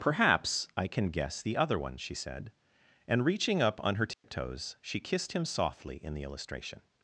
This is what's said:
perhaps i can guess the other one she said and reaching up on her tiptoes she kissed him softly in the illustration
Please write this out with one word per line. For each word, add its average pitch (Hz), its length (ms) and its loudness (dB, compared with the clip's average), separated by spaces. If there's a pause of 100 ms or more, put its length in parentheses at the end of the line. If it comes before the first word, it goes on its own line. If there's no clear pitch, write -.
perhaps 151 720 4
i 95 120 2
can 95 240 2
guess 78 320 -2
the 110 120 -2
other 143 220 2
one 67 180 -4
she - 200 -8
said 69 360 -8 (560)
and 120 160 4
reaching 190 380 2
up 107 200 4
on 98 140 2
her 113 100 2
tiptoes - 760 -8
she - 180 -6
kissed - 360 -2
him 170 100 0
softly 71 580 -2
in 76 120 -6
the 73 100 -4
illustration 69 560 -10 (240)